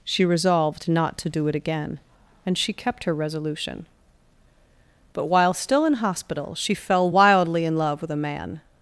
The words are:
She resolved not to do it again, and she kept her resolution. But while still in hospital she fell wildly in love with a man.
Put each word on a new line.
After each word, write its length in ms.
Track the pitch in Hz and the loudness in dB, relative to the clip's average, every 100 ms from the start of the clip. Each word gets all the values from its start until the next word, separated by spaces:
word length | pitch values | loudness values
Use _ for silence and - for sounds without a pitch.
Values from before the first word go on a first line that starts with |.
She 220 | - - | -6 0
resolved 600 | 180 170 185 170 156 - - | 2 2 2 2 0 -2 0
not 300 | 165 165 - | 0 0 -4
to 100 | 165 | -6
do 180 | 156 151 | -2 -2
it 80 | |
again, 440 | 147 160 160 147 147 _ _ _ _ | -2 -4 -6 -6 -10 _ _ _ _
and 120 | - 180 | -4 -2
she 160 | - | -2
kept 300 | 202 247 - | -4 -6 -4
her 100 | - | -4
resolution. 720 | 151 151 156 151 151 - - 160 _ _ _ _ _ _ _ _ _ _ _ _ | -2 -4 -4 -6 -6 -8 -10 -16 _ _ _ _ _ _ _ _ _ _ _ _
But 120 | - | -6
while 280 | 151 180 180 | 2 4 4
still 320 | 180 - 277 | 0 0 2
in 100 | 311 | 2
hospital 600 | 254 214 180 - 156 139 | 2 0 -4 -6 -8 -6
she 180 | - - | -8 -4
fell 360 | 202 - 185 180 | -4 2 2 4
wildly 580 | 180 202 190 170 170 | 6 8 6 4 0
in 120 | 165 160 | 0 0
love 260 | 156 147 | 0 -2
with 80 | 160 | -6
a 60 | 147 | -4
man. 440 | 147 147 87 156 _ _ | -4 -6 -10 -12 _ _